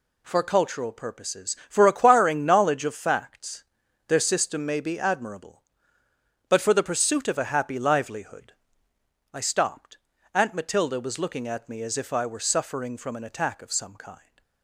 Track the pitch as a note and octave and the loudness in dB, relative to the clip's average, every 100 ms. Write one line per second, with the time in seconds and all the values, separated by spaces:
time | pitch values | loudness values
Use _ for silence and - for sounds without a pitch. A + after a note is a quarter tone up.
0 | _ _ - F3 E3+ G3 D#3+ - A#2+ - | _ _ -2 -2 2 2 2 -4 -8 -8
1 | A#2+ - G2 G2 F#2 - - G#3 G3+ G3 | -12 -10 -14 -10 -10 -10 -4 6 6 8
2 | B3 B3 F3 D3+ D3 G3 F#3+ C#3 C#3+ - | 6 8 4 0 4 4 4 0 -4 -4
3 | E3 C#3 - _ - - _ _ _ _ | -2 -2 -4 _ -14 -14 _ _ _ _
4 | - D#3+ - F3+ - D#3 D3 D3+ D3+ E3+ | 0 0 2 0 -2 -4 -4 -4 -4 -4
5 | F#3+ D#3+ A2+ G2+ E2 - _ _ _ _ | -2 -4 -6 -12 -18 -20 _ _ _ _
6 | _ _ _ _ _ F#3 - G3 F#3+ - | _ _ _ _ _ 2 4 2 2 0
7 | - D4 A#3 C#3+ A2+ D3 C3+ C3 C3 D3 | 0 0 0 -4 0 -2 -2 -2 2 2
8 | B2+ G#2+ G2 - _ _ _ _ _ _ | 0 -10 -14 -20 _ _ _ _ _ _
9 | _ _ _ C#3 - - D3 - _ - | _ _ _ -8 -2 0 0 -2 _ -20
10 | _ _ _ F#3 A3 F3+ - G3+ D3+ B2+ | _ _ _ 0 0 -2 -2 0 0 -2
11 | B2+ A#2+ F3 C#3 A#2+ A#2 - A2+ A2+ B2 | -6 -6 -6 -6 -6 -8 -8 -10 -6 -6
12 | - B2+ A#2+ A2 - E3 - C#3 B2 A#2+ | -2 -2 -2 -4 -2 -2 -2 -8 -6 -8
13 | C3+ A#2 A2+ - D#3 G#2+ - - F#2+ G2 | -8 -10 -12 -4 -4 -4 -6 -6 -6 -16
14 | - F#2+ _ _ _ _ | -18 -18 _ _ _ _